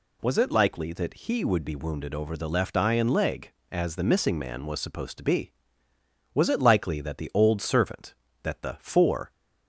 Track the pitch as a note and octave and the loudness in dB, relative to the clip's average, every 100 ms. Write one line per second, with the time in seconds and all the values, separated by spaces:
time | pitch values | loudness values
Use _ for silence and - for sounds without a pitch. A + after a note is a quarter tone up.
0 | _ _ A#2+ D3+ C4 A2+ G2+ - D#2+ F2 | _ _ 0 2 4 4 4 2 -6 -4
1 | E2+ - - A#3+ D3 F2+ D2 C#2+ D#2+ D2+ | -6 -4 -4 -2 0 0 -2 -4 -4 -4
2 | C#2+ D2+ D2+ D#2+ D#2+ F2 F#2 F#2+ G#2 A#2 | -4 -6 -6 -6 -2 0 0 0 2 2
3 | A2+ E3+ E3 C2+ - _ _ F2+ F2 E2 | 2 0 0 -4 -12 _ _ -4 -4 -2
4 | F#2 G3 - E2 C2 A#1+ D2+ D2 - - | 0 2 0 -2 -4 -8 -6 -6 -8 -8
5 | C2+ - C#2+ E3 - _ _ _ _ _ | -10 -4 -2 -2 -4 _ _ _ _ _
6 | _ _ _ - F#3+ C#4+ B2+ G#2+ - D2+ | _ _ _ 0 2 4 4 4 2 -4
7 | D2 C#2+ D#2+ G2+ A2 G#2 - C3 G#2 - | -6 -8 -2 4 4 4 0 0 0 -4
8 | - _ _ _ D#2+ - C#2 - - F3 | -18 _ _ _ -8 -6 -10 -10 -2 2
9 | D#3 D2 - _ _ _ | 2 0 -6 _ _ _